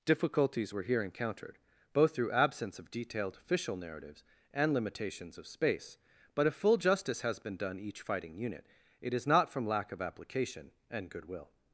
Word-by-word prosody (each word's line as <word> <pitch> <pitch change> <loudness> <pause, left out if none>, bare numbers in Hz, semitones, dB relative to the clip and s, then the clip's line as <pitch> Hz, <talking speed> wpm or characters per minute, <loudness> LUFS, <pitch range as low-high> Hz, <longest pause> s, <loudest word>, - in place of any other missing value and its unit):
Difficulties 145 - +3
were 100 -2 -4
here 120 -2 +2
encountered, 95 -3 -6 0.3
both 155 +2 +6
through 120 -2 0
absence - - +3
of - - -16
detailed 110 -4 -4
official 180 - -1
narratives 80 -4 -11 0.3
and 150 +1 +3
limitations 110 -6 -4
of - - -14
space, - - -1 0.4
but 145 +1 +4
if 155 - +4
full 215 +7 +6
justice 190 +2 +2
has 115 -3 -1
been 105 -5 -8
done 95 -1 -4
each 105 +1 -9
fighting 80 0 -4
unit, 115 -1 -6 0.4
it 125 0 -3
is 125 - -1
not 165 +3 +7
from 125 -6 -3
lack 105 -2 0
of - - -8
application - - -5 0.2
and - - -6
goodwill. - - -10
120 Hz, 175 wpm, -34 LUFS, 100-155 Hz, 0.4 s, not